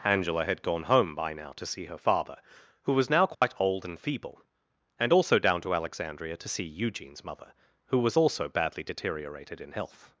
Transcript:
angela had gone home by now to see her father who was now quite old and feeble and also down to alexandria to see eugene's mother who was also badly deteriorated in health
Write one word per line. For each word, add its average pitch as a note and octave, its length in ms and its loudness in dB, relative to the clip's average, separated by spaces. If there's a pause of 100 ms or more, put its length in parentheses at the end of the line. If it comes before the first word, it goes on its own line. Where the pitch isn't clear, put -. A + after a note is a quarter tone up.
angela F2 420 2
had F2+ 160 -4
gone E2+ 220 -2
home G2 320 4
by D#2 180 -4
now D2+ 200 -12
to - 120 -12
see F2+ 200 -10
her D#2 120 -12
father F#2 400 0 (460)
who C#3 100 0
was C3 160 2
now D#3+ 160 4
quite - 340 0
old F#2+ 260 0
and F2 140 -8
feeble - 420 -8 (580)
and A#2+ 140 4
also E3+ 260 6
down F2+ 220 4
to F2+ 140 0
alexandria E2 640 -6
to - 120 -12
see - 160 -6
eugene's D#2+ 580 -6
mother - 300 -12 (340)
who B2+ 120 2
was A#2 180 4
also D#3 300 2
badly D#2+ 360 -2
deteriorated D2+ 760 -8
in C#2+ 100 -14
health - 380 -8 (100)